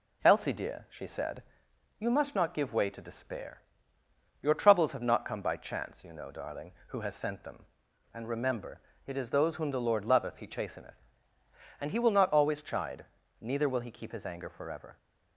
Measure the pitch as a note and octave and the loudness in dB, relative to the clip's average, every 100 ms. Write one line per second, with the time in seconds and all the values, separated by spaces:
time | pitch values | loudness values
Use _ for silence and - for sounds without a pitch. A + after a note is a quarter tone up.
0 | _ _ D#3+ G#3 D3+ G#2 F2+ G#1+ - - | _ _ 6 8 4 -2 -4 -4 -12 -12
1 | G2 - B1 - - _ _ _ _ _ | -8 -4 -4 -6 -14 _ _ _ _ _
2 | A3+ B3+ C#4+ G3+ E3+ - C3+ A2+ G2+ - | 0 2 2 0 0 0 0 2 2 -2
3 | E2+ - - E2 - - _ _ _ _ | -12 -14 -8 -8 -8 -14 _ _ _ _
4 | _ _ _ _ C#3+ D3+ G#3 F#3 D#3 B2 | _ _ _ _ 0 6 8 8 6 2
5 | A#2+ A#2+ - G#2+ F2 E2+ - G2+ C#2 - | 2 2 2 -4 -2 -4 -6 -8 -8 -12
6 | F2 D#2+ C#2 C#2+ D2 D2 E2 - - A#2+ | -14 -12 -10 -8 -8 -8 -12 -18 -10 -6
7 | G#2 - G#2+ G2 - A1+ - _ _ _ | -6 -6 -8 -8 -12 -16 -20 _ _ _
8 | _ A#2 A2+ A#2 C3 A#2 D#2 C#2 _ _ | _ -10 -6 -2 -2 -4 -8 -14 _ _
9 | - C3+ A#2+ C#3+ E3 D#3+ D3+ C3 A#2 A2 | -8 -6 0 2 2 0 -2 -2 0 0
10 | G#2 B2+ F#2 - G#2+ - G#2+ - - - | 4 2 2 -8 -10 -6 -6 -8 -16 -20
11 | - _ _ _ _ - - - D3 G#3 | -20 _ _ _ _ -20 -20 -8 -4 2
12 | A#3+ G3+ F#3+ D3+ D3 D3 - G#2 D2+ C#2 | 4 4 6 4 4 0 -4 -4 -4 -8
13 | - _ _ _ A2+ C#3 C#3+ B2+ A#2+ - | -14 _ _ _ -4 0 0 0 -4 -10
14 | A2 A2 G2 E2+ E2+ - E2 D2+ A1+ - | -10 -8 -8 -8 -10 -10 -8 -8 -12 -20
15 | _ _ _ | _ _ _